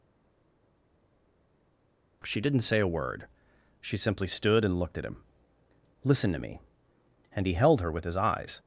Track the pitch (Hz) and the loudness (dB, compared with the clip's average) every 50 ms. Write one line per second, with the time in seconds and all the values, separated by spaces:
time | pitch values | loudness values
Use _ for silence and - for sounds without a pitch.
0 | _ _ _ _ _ _ _ _ _ _ _ _ _ _ _ _ _ _ _ _ | _ _ _ _ _ _ _ _ _ _ _ _ _ _ _ _ _ _ _ _
1 | _ _ _ _ _ _ _ _ _ _ _ _ _ _ _ _ _ _ _ _ | _ _ _ _ _ _ _ _ _ _ _ _ _ _ _ _ _ _ _ _
2 | _ _ _ _ - - - 120 107 147 143 127 110 - 117 107 101 92 82 78 | _ _ _ _ -8 -4 -4 -2 0 0 0 2 2 2 2 2 2 2 0 -2
3 | 67 62 50 50 - - _ _ _ _ _ _ _ _ _ _ - - 117 101 | -4 -6 -8 -10 -14 -20 _ _ _ _ _ _ _ _ _ _ -8 -6 -4 -2
4 | - 110 98 - 98 87 - - - 104 107 113 107 98 90 87 87 85 - 85 | 0 -2 0 -2 -4 -4 -4 0 2 4 4 4 4 2 0 0 -2 -4 -6 -10
5 | 67 55 - - - _ _ _ _ _ _ _ _ _ _ _ _ _ _ _ | -8 -8 -12 -14 -18 _ _ _ _ _ _ _ _ _ _ _ _ _ _ _
6 | - 131 143 - - 101 82 65 58 52 53 - - _ _ _ _ _ _ _ | 2 2 2 4 2 0 -2 -2 -6 -10 -14 -16 -20 _ _ _ _ _ _ _
7 | _ _ _ _ _ _ - 104 95 92 87 82 123 160 160 113 92 82 78 85 | _ _ _ _ _ _ -6 -2 -2 0 2 4 6 6 6 4 2 -4 -4 -4
8 | 82 87 85 92 104 107 87 - - - - - _ | -6 -4 -2 0 0 0 -2 -2 -6 -10 -12 -12 _